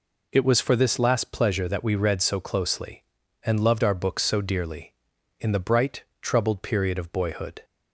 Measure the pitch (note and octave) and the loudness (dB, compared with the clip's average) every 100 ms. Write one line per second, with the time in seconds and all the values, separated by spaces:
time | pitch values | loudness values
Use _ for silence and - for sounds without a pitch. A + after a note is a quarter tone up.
0 | _ _ _ C3+ B2+ B2 - A#2+ B2+ - | _ _ _ 2 4 2 2 2 2 2
1 | A#2+ B2+ - - A2+ F#2+ F#2 F#2 A2+ G2+ | 2 2 -2 0 0 0 -2 -2 0 2
2 | G#2 G2 - G2 - G2+ F2+ - - - | 2 2 0 -2 -2 -4 -2 -6 -8 -14
3 | _ _ _ _ - A2 A2 A2+ A2+ F#2 | _ _ _ _ -2 2 2 2 0 0
4 | F#2+ - - G#2 G2 F#2 E2 D#2 - _ | -2 -2 -2 -2 0 -4 -4 -8 -14 _
5 | _ _ _ _ A2 G2 F#2 A#2 C3+ - | _ _ _ _ -2 -2 2 2 2 -6
6 | _ _ - A#2+ G#2+ G#2 - G#2 F#2+ F#2 | _ _ 0 2 2 -2 -2 0 0 -2
7 | E2+ F#2+ F2 - E2+ - - _ _ | -4 -4 -4 -4 -10 -12 -20 _ _